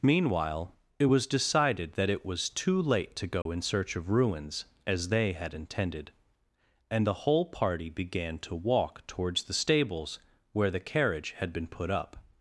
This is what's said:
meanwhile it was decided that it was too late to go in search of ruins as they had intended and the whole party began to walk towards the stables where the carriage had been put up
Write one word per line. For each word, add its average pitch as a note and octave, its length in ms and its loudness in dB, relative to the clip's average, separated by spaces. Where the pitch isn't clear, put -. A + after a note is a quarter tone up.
meanwhile F2 680 2
it C#3+ 80 4
was C3 220 4
decided B2+ 640 0
that G2 200 0
it - 140 -2
was F#2 260 -4
too F#3 300 0
late B2 360 0
to G2 100 -4
go E2+ 240 -4
in F2 120 -4
search - 340 -2
of F2 140 -4
ruins F#2 560 0
as F2+ 240 -2
they A2 240 2
had E2 220 -6
intended D#2+ 560 -4
and A2 160 4
the G2+ 60 4
whole D#3+ 220 4
party F2 420 -2
began E2+ 500 -4
to - 160 -8
walk F#2+ 520 -2
towards F2+ 380 -4
the - 80 -10
stables G2+ 680 0
where G#2 180 2
the F2+ 100 -2
carriage G#2 580 -2
had F2 140 -4
been E2 140 -4
put - 240 -6
up - 320 -4